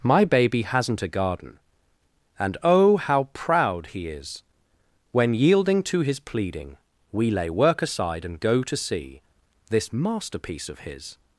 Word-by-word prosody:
My 200 +3 +6
baby 125 - +3
hasn't 125 -3 -1
a 95 - -3
garden, 95 0 -5 0.8
And 95 -1 -3
Oh, 195 +4 +7
how 140 -5 +1
proud 100 - 0
he 90 -3 -10
is 75 -3 -11 0.7
When, 120 -1 +3
yielding 195 - +4
to 180 - -1
his 140 -3 -1
pleading, 85 - -7 0.3
we 115 +2 0
Lay 90 -5 -2
work 150 - +3
aside 85 - -3
and 85 -3 -11
go 120 +3 +2
to 145 +2 -5
see 65 - -6 0.5
This 110 -1 -1
masterpiece 200 - -5
of - - -14
his! - - -13
120 Hz, 150 wpm, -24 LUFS, -, 0.8 s, Oh